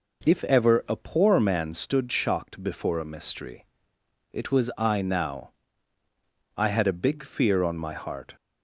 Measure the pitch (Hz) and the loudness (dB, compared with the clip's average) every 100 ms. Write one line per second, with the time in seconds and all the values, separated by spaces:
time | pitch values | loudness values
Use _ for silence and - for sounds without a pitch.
0 | _ _ 151 180 - 131 117 117 - 113 | _ _ 2 2 4 4 6 4 2 -6
1 | - 160 208 175 101 87 80 82 - 135 | -2 2 4 4 4 0 -2 -4 -2 -2
2 | 127 - - 90 - - 95 - 92 82 | 0 -4 -2 -2 -4 -8 -6 -4 -2 -2
3 | 78 76 - - 65 60 _ _ _ _ | -6 -6 -6 -6 -10 -14 _ _ _ _
4 | _ _ _ - - 135 113 - 110 104 | _ _ _ -10 0 0 0 -2 0 0
5 | 95 92 78 69 62 _ _ _ _ _ | 0 0 -2 -6 -14 _ _ _ _ _
6 | _ _ _ _ _ - 107 107 98 87 | _ _ _ _ _ -2 0 2 0 2
7 | 123 151 - - 117 95 87 82 80 78 | -2 -2 -12 -2 2 2 0 -2 -6 -8
8 | - 69 - - _ _ | -8 -10 -12 -20 _ _